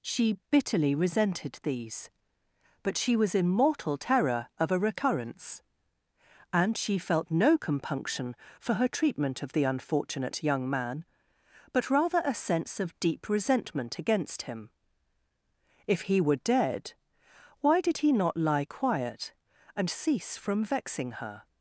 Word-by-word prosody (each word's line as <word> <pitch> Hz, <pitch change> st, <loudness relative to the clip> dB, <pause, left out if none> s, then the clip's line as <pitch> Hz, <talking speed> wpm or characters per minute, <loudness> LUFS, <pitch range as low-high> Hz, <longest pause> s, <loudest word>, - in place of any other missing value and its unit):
She 225 Hz, -5 st, +1 dB
bitterly 200 Hz, -, +3 dB
resented 180 Hz, +3 st, 0 dB
these, 120 Hz, -6 st, -5 dB, 0.7 s
but 195 Hz, -, -2 dB
she 245 Hz, -1 st, +3 dB
was 215 Hz, -4 st, +2 dB
in 185 Hz, -3 st, +3 dB
mortal 200 Hz, -, +2 dB
terror 135 Hz, -, +1 dB
of 160 Hz, +2 st, 0 dB
a 185 Hz, -, +3 dB
recurrence; 215 Hz, -, -2 dB, 0.9 s
and 180 Hz, +6 st, +3 dB
she 200 Hz, -2 st, 0 dB
felt 165 Hz, -1 st, -1 dB
no 220 Hz, -, +5 dB
compunction 135 Hz, -, -4 dB, 0.2 s
for 235 Hz, -, -1 dB
her 250 Hz, +3 st, +2 dB
treatment 150 Hz, -, -1 dB
of 145 Hz, -2 st, -8 dB
the 150 Hz, -, +3 dB
unfortunate 135 Hz, 0 st, -2 dB
young 135 Hz, -4 st, 0 dB
man, 135 Hz, +4 st, -3 dB, 0.7 s
but 255 Hz, 0 st, +1 dB
rather 335 Hz, +5 st, +4 dB
a 280 Hz, -4 st, 0 dB
sense 170 Hz, -3 st, -2 dB
of 180 Hz, -4 st, -5 dB
deep 165 Hz, -2 st, -1 dB
resentment 210 Hz, -, 0 dB
against 215 Hz, -8 st, -1 dB
him. 115 Hz, -3 st, -10 dB, 1.2 s
If 200 Hz, -4 st, +1 dB
he 195 Hz, -1 st, +3 dB
were 145 Hz, -5 st, +2 dB
dead, 250 Hz, +2 st, +1 dB, 0.7 s
why 310 Hz, +5 st, +5 dB
did 335 Hz, -4 st, 0 dB
he 300 Hz, -1 st, +4 dB
not 180 Hz, -8 st, +2 dB
lie 150 Hz, -3 st, +1 dB
quiet 185 Hz, -, -3 dB, 0.4 s
and 200 Hz, -4 st, -1 dB
cease 280 Hz, -, -2 dB
from 205 Hz, +1 st, -1 dB
vexing 160 Hz, -, -3 dB
her? 105 Hz, -2 st, -11 dB
180 Hz, 140 wpm, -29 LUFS, 140-235 Hz, 1.2 s, no